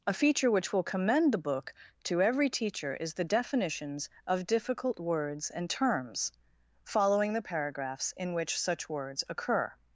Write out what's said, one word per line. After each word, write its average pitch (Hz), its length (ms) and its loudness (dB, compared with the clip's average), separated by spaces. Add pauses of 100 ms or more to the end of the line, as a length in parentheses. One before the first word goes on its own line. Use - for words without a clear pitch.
A 196 60 2
feature 285 360 4
which 196 240 2
will 196 80 4
commend 226 500 4
the 214 60 2
book 143 360 -2 (320)
to 175 180 2
every 262 260 4
teacher 202 460 -4
is 160 180 -6
the 180 100 -2
definitions 165 840 -2 (160)
of 185 220 0
difficult 247 520 0
words 151 520 -2
and 175 180 -4
terms, 139 600 0 (520)
following 208 500 2
the 226 80 -2
paragraphs 143 760 -4
in 180 160 -4
which 165 260 -2
such - 300 -4
words 135 400 -4
occur. 170 420 0 (240)